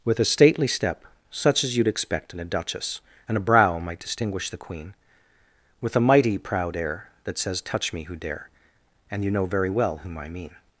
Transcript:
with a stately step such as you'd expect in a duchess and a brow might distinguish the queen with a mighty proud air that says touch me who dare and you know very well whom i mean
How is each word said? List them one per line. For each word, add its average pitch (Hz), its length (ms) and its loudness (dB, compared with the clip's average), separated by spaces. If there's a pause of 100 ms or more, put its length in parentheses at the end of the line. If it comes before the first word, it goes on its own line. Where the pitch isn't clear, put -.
with 113 160 0
a 117 60 4
stately 147 420 6
step - 380 -4 (240)
such - 340 0
as 123 140 -2
you'd 113 100 4
expect - 460 -4
in 90 60 -10
a 85 60 -8
duchess - 560 -6 (260)
and 110 100 -2
a 104 40 0
brow 98 380 6
might 85 200 -8
distinguish 98 500 -6
the - 80 -10
queen 87 380 -12 (840)
with 117 160 -4
a 123 40 6
mighty 120 380 6
proud 87 380 -4
air 82 360 -6 (140)
that 92 120 -6
says 92 240 -4
touch - 320 -4
me 82 100 -6
who 85 120 -10
dare 80 340 -10 (600)
and 101 140 -4
you 98 80 0
know 101 140 2
very 95 240 0
well 95 280 0
whom 82 200 -10
i 76 100 -10
mean 85 240 -10 (300)